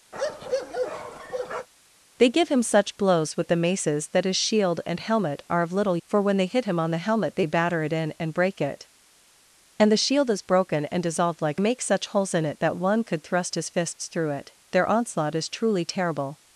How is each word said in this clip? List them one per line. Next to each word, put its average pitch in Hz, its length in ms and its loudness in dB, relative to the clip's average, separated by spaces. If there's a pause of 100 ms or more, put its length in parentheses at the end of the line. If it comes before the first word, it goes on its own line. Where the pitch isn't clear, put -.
(2250)
They 247 120 6
give 320 180 2
him 262 160 2
such - 340 2
blows 175 380 2
with 175 140 -4
the 170 80 2
maces 170 520 -2
that 180 140 2
his 185 140 -2
shield 185 500 0
and 170 140 -6
helmet 196 480 -2
are 175 140 2
of 170 100 -4
little 190 320 2
for 208 160 2
when 196 160 2
they 185 80 4
hit 247 180 0
him 175 160 0
on 165 120 0
the 160 60 0
helmet 190 380 0
they 190 100 2
batter 170 380 0
it 151 80 -2
in 160 260 -2
and 160 140 -4
break 180 300 0
it; - 260 -4 (920)
and 214 140 6
the 214 60 4
shield 269 320 2
is 202 120 0
broken 180 440 2
and 180 180 -4
dissolved 170 380 0
like 156 200 0
make 220 220 0
such - 280 0
holes 196 260 0
in 165 100 2
it - 160 -4
that 165 160 0
one 202 280 2
could 160 180 -4
thrust - 320 -2
his 165 160 -6
fists - 360 -4
through 160 260 -2
it: - 220 -8 (180)
their 185 140 4
onslaught 175 480 0
is 160 140 -2
truly 202 380 0
terrible. 147 540 -4 (140)